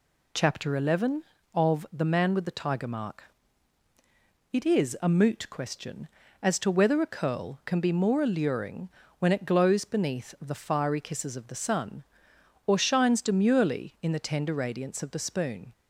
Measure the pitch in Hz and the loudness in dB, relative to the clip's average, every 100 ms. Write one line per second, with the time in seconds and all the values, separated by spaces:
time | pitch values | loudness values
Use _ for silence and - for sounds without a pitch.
0 | _ _ _ - 160 - 147 139 143 175 | _ _ _ 0 0 0 -4 -2 0 0
1 | 240 294 - _ _ 175 160 151 180 151 | 0 -4 -8 _ _ 0 2 2 -4 -2
2 | 160 170 180 190 175 - 147 135 120 113 | 0 2 2 0 -4 -6 -4 -4 -4 -6
3 | 107 - - _ _ _ _ _ _ _ | -8 -12 -20 _ _ _ _ _ _ _
4 | _ _ _ _ _ 247 311 339 135 - | _ _ _ _ _ -2 2 2 2 0
5 | 175 170 220 220 - - 123 - - - | 2 6 4 2 -10 -10 -10 -10 -12 -12
6 | 160 _ - _ 190 180 202 180 208 294 | -16 _ -20 _ 0 0 0 4 4 4
7 | 320 - 147 120 90 139 - 175 175 170 | 0 -2 -4 -2 -8 -12 -4 0 2 2
8 | 190 277 285 165 151 123 101 - 185 _ | 2 2 0 0 0 -2 -6 -10 -14 _
9 | - _ 180 196 175 180 180 202 - 214 | -20 _ 2 2 2 4 4 2 0 -2
10 | 160 127 - - 143 143 - 151 147 147 | -2 -4 -10 -16 -10 -10 -2 0 0 -2
11 | - 151 147 123 117 123 - 202 110 143 | -6 -8 -8 -10 -12 -8 -2 -2 -4 -12
12 | - _ _ _ _ _ - 196 - 262 | -18 _ _ _ _ _ 0 2 4 4
13 | 247 240 - 190 214 262 190 123 - _ | 4 2 2 2 4 4 2 0 -8 _
14 | 165 160 - 151 147 151 123 120 135 - | -4 -2 -2 -2 -2 -2 -4 -6 -8 -8
15 | 143 160 - 190 151 101 120 - | -8 -6 -6 -4 -4 -6 -14 -20